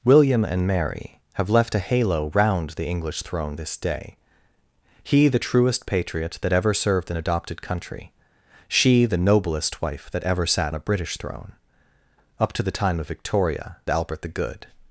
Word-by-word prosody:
William 130 -2 +7
and 90 -3 -1
Mary 90 -5 -3
have 100 0 -2
left 115 0 +4
a - - +3
halo 90 -8 0
round 95 -7 +2
the 80 +1 -6
English 85 -3 -4
throne 75 -4 -6
this 80 0 -6
day, - - -6 0.8
he 145 +1 +5
the 120 -2 +2
truest 125 -1 +2
patriot 85 -3 -3
that 90 - -1
ever 95 +4 +3
served 95 -4 +1
an 85 - -3
adopted 85 +1 -3
country, 90 -1 -8 0.6
she 125 -2 +6
the 105 -7 0
noblest 90 -5 +2
wife - - -6
that - - -4
ever 90 -2 0
sat 80 -3 +1
a 80 - -6
British 100 -4 -2
throne, - - -11 0.9
up - - 0
to - - -1
the - - -3
time 95 -4 0
of 80 - -7
Victoria - - -2
Albert 80 -1 -2
the 85 - -7
Good. 80 - -6
90 Hz, 170 wpm, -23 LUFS, 80-110 Hz, 0.9 s, William